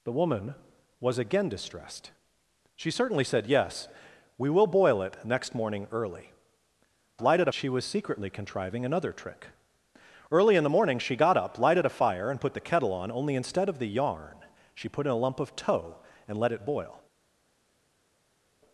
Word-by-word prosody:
The - - -6
woman 135 - -1 0.4
was 125 0 0
again 190 +10 +1
distressed; - - -10 0.7
She 165 - -4
certainly 160 - +1
said, 125 - 0
"Yes, - - +1 0.5
we 130 +4 -2
will 195 +8 +7
boil 190 - +4
it 95 - -8
next 125 +3 -2
morning 105 -3 -4
early." 115 0 -6 0.9
lighted 170 +3 +5
she 140 - -3
was 130 -1 -1
secretly 105 - -4
contriving 100 +3 -7
another 170 +9 -2
trick. - - -14 0.8
Early 210 0 +7
in 165 - +5
the 145 +3 +3
morning 130 - +4
she - - -2
got - - +6
up, - - -4
lighted - - +5
a - - +2
fire, 90 - 0
and 140 - -3
put 140 +2 -3
the - - -8
kettle 170 - +1
on, 95 +3 -6
only 135 +4 -2
instead 180 +10 -1
of 160 - -7
the 120 -4 -4
yarn, 100 - -4 0.3
she - - -9
put 145 - -4
in 135 - +1
a 115 - 0
lump 130 +2 -1
of - - -5
tow, - - -2 0.3
and 105 - -7
let 120 +2 +1
it 115 - -8
boil. 145 0 -5
130 Hz, 175 wpm, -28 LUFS, 115-160 Hz, 0.9 s, will